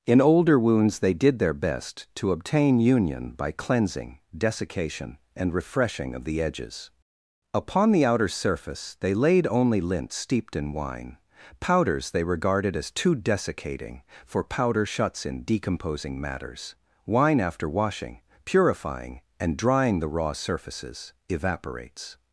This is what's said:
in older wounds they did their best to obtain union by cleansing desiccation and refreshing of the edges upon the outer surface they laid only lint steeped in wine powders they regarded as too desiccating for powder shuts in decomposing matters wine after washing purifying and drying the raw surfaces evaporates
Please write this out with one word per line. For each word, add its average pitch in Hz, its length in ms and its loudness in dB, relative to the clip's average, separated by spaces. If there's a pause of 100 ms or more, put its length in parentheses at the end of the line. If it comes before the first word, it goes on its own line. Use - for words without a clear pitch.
in 123 120 8
older 160 380 6
wounds 110 400 4
they 95 160 2
did 131 240 4
their 87 160 2
best 71 600 -4
to 98 160 -2
obtain 131 480 2
union 82 540 2
by 73 180 -4
cleansing 80 680 -2 (180)
desiccation 80 840 -4 (160)
and 90 180 -2
refreshing 85 640 -2
of 64 80 -10
the 78 180 -2
edges 67 480 -6 (640)
upon 196 380 2
the 175 120 6
outer 117 240 4
surface - 720 -4
they 95 140 0
laid 160 320 4
only 120 340 2
lint 85 320 -2
steeped - 440 -4
in 73 180 -4
wine 64 440 -8 (420)
powders 131 500 0
they 85 140 0
regarded 95 520 0
as 76 140 -4
too - 240 2
desiccating 71 880 -4 (240)
for 95 180 -4
powder 110 440 0
shuts - 400 -4
in 65 180 -6
decomposing 78 760 -2
matters 64 560 -10 (280)
wine 135 360 4
after 85 280 -2
washing 85 520 -4 (240)
purifying 69 720 0 (180)
and 82 200 0
drying 123 420 2
the 78 100 -2
raw 80 220 0
surfaces - 840 -8 (140)
evaporates 73 880 -6 (160)